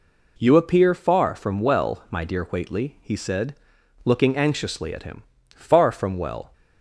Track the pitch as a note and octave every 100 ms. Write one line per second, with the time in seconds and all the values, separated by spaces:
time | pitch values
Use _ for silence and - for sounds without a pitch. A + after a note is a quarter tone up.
0 | _ _ _ _ A#2 D#3 E3 F3 F3+ F3
1 | - F#3 G#2+ - G#2+ G2 A#2 A#2 A#1 -
2 | _ F2 E2 F#2 E2+ F2+ E2+ F#2 C#3 _
3 | - G#2 - F#2 A2+ - _ _ _ _
4 | - A#2+ C3 C3+ D3 C#3+ G2+ - D#2+ F2
5 | F2 - _ _ _ _ - D#3+ C#3+ -
6 | G2 F#2 D2+ A1+ - _ _ _